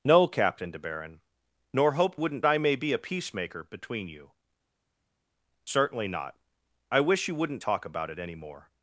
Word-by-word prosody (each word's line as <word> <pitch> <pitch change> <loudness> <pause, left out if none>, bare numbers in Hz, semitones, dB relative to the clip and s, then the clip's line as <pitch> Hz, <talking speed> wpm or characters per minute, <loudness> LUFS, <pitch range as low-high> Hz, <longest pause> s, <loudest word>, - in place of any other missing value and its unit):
"No, 170 +5 +9
Captain 90 - 0
De 80 - -12
Baron." 80 +1 -9 0.5
"Nor 145 +3 +5
hope 180 +3 +2
wouldn't 150 -2 -2
I 150 0 +7
may 150 -2 +3
be 145 +2 -1
a - - +1
peacemaker 110 - -6
between 110 -7 -8
you?" 75 -3 -17 1.3
"Certainly 125 -7 +1
not. 90 - -7 0.5
I 135 - +6
wish 190 +6 +3
you 175 - -4
wouldn't 150 -6 -3
talk - - -1
about - - -6
it - - -10
any 85 -1 -8
more." 75 -2 -16
135 Hz, 170 wpm, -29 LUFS, -, 1.3 s, No